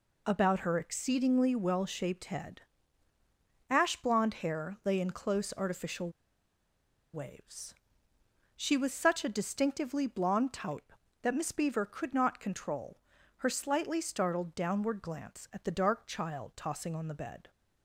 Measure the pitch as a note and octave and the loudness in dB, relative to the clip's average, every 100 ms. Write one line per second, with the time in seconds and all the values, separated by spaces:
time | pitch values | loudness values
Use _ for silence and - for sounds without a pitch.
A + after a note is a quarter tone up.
0 | _ _ - G3 F#3+ F#3+ F3 E3 - - | _ _ -2 4 4 4 2 -2 -2 -6
1 | - B3+ C4 B3+ B3+ B3 F3+ F#3 F#3+ - | 0 2 4 4 4 2 2 2 0 -2
2 | F3+ F3+ - G3 - - - _ _ _ | -2 -2 -6 -8 -8 -16 -20 _ _ _
3 | _ _ _ _ _ _ _ C4+ E4+ - | _ _ _ _ _ _ _ 4 4 0
4 | B3 A3+ A3 - E3 D#3+ D#3 G3+ G3 F#3+ | 2 4 4 0 -2 -2 -4 -4 0 2
5 | F#3 - - G3+ G#3 - F#3+ F3+ E3 - | 0 -2 0 0 -2 -4 -4 -2 -6 -6
6 | F3 - _ _ _ _ _ _ _ _ | -6 -8 _ _ _ _ _ _ _ _
7 | _ D#3+ C3+ - _ - - - _ _ | _ -10 -10 -14 _ -14 -14 -16 _ _
8 | _ _ _ _ _ - - C#4+ C4 - | _ _ _ _ _ -6 0 2 2 4
9 | E4 F4 C4+ G#3 - - C#4 - C4+ C#4+ | 4 4 -2 -2 -4 2 2 2 -2 -2
10 | C4+ - F3+ G3+ C4 - G3 D3 _ - | -2 0 2 4 2 -2 -6 -6 _ -20
11 | _ _ B3 C4 E4 - D4 A#3 G3+ - | _ _ 0 0 -2 0 2 2 -2 -4
12 | D4+ C4 B3+ - G#3 F3+ - C#3+ F2+ - | -2 2 2 0 -6 -6 -4 -4 -6 -16
13 | _ _ _ _ - - - C#4+ - D#4+ | _ _ _ _ -2 0 0 0 2 -2
14 | - - F3+ F3 F3 - F3 G3+ G#3+ G#3 | -2 0 0 0 -4 -2 0 0 -2 -4
15 | E3 D#3 - - - - - E3+ F#3+ A3+ | -8 -10 -10 -16 -14 -6 -4 4 4 4
16 | - - E3 C#3+ A2 - D#3 D3 E3+ D#3+ | -4 -6 -4 -4 -10 -6 -6 -4 -6 -6
17 | D#3+ D3 - - - _ _ _ | -6 -8 -10 -12 -18 _ _ _